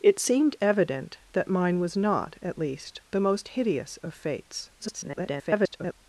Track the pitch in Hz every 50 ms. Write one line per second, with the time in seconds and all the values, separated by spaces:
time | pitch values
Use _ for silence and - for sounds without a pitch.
0 | - 202 196 - - - 247 269 302 294 - - 202 208 202 208 175 - 135 135
1 | 151 170 - - - - - 185 190 - 190 180 180 175 175 180 175 170 - 202
2 | 202 214 196 120 - - - - - 175 - - 160 143 131 147 - - - -
3 | _ _ - 196 196 196 196 208 - - - 254 247 220 165 127 - - - -
4 | - 170 - - - 160 135 - - _ - - - - - _ - 214 - -
5 | - - 143 - 185 - 143 143 - - 208 208 202 - - _ 170 175 - _
6 | _